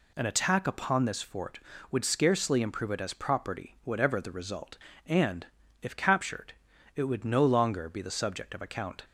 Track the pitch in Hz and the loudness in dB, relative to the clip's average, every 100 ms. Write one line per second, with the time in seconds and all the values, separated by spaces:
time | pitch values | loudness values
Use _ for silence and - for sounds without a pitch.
0 | _ - 117 - - 190 170 - - 131 | _ -4 -2 0 2 2 2 -4 0 2
1 | 120 98 - 98 85 - - - - 131 | 2 0 -6 -8 -8 -10 -18 -20 -4 -2
2 | - - 151 190 - 131 113 - 110 101 | 0 4 4 4 2 2 2 -4 -4 -4
3 | 95 - - 135 - 92 - _ - 110 | -6 -6 -2 0 -2 -8 -10 _ -6 2
4 | 139 113 90 90 90 95 - - - - | 2 2 -4 -8 -8 -8 -10 -18 -20 -20
5 | - 170 131 87 - _ _ _ - - | 0 2 2 -2 -12 _ _ _ -10 0
6 | - 190 - - - - _ _ - - | 2 2 0 -10 -14 -20 _ _ -12 -6
7 | 135 113 113 120 143 120 117 92 82 101 | -2 -2 2 4 6 6 4 0 -6 -8
8 | 92 - 110 92 - - 101 - 95 - | -6 -4 -4 -4 -10 -12 -8 -6 -6 -10
9 | - | -18